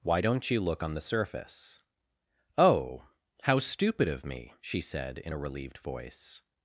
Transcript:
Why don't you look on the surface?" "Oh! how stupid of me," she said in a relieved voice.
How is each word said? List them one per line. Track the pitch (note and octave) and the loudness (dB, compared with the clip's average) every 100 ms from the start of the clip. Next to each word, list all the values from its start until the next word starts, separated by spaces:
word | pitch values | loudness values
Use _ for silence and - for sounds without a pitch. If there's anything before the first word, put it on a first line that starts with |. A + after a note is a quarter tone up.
Why | E2 E2+ | 2 2
don't | G#2 B2+ - | 4 2 2
you | A#2 | 0
look | F2+ D#2+ | 2 0
on | D#2+ | -2
the | D#2 | -2
surface?" | - A2+ G#2 - - - - - _ _ _ _ _ _ _ - | -2 0 -2 -6 -6 -6 -6 -10 _ _ _ _ _ _ _ 6
"Oh! | F3+ F#2+ B1+ B1+ - _ _ _ | 6 6 0 -12 -18 _ _ _
how | - C3 | 2 2
stupid | - - G#3 - E2+ | 2 2 0 2 0
of | C2+ C#2 | 0 -6
me," | B1+ A#1 - | -8 -12 -18
she | - F2+ | -6 -4
said | - D#2 C2 C2 | -2 -4 -6 -8
in | D#2+ | -6
a | D2+ | -4
relieved | C#2+ C#2 C2+ - | -4 -6 -10 -10
voice. | - B1+ A#1+ - - - _ _ | -8 -8 -8 -8 -10 -10 _ _